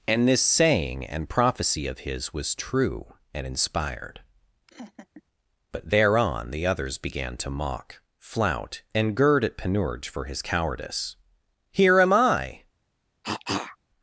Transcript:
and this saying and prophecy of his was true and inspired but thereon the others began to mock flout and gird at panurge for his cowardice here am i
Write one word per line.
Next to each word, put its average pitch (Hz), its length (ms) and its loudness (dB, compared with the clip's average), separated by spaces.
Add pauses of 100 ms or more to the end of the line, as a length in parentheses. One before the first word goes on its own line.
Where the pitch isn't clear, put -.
and 117 200 4
this 127 140 4
saying 82 640 2
and 78 240 -6
prophecy 110 580 0
of 65 120 -6
his 65 340 -8
was 71 220 -4
true 117 500 -2 (280)
and 69 120 -6
inspired 65 760 -6 (1500)
but - 180 -10
thereon 101 640 2
the 76 140 -4
others 71 320 -2
began 67 400 -6
to - 140 -6
mock 69 500 -6 (160)
flout 78 680 -4 (120)
and 110 200 2
gird 139 280 4
at - 140 -2
panurge 90 520 -2
for 69 160 -6
his 69 160 -8
cowardice - 760 -4 (560)
here 185 280 6
am 185 140 6
i 180 500 2 (1400)